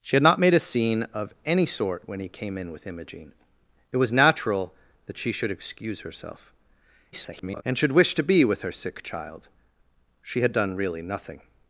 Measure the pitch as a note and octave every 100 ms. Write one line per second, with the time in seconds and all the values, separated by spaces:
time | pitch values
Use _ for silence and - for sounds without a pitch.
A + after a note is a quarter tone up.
0 | - C3 D3+ E3+ F3+ E3+ - B2 A2+ A2+
1 | A#2 G#2+ G2+ - - F3 E3+ - G2 F2
2 | - G2 F#2 - G#2 F#2+ F2 D#2 G2 E2+
3 | D#2 E2 D2 _ _ _ _ _ _ B2+
4 | B2 B2 D3 D#3 A#2+ G2 F2+ _ _ _
5 | - - A#2+ - A2 F#2+ - - A2 G2+
6 | - - - - - _ _ _ _ _
7 | _ - - - F#2+ G2 A#2+ B2+ D3 D3
8 | F3 - D3 F#3+ B2 G2 F#2 - F#2 -
9 | - E2+ D2+ D#2+ - _ _ _ _ _
10 | _ _ - B2 A#2+ A#2 G2 F#2 F#2+ E2
11 | E2+ G2 - D2 _ _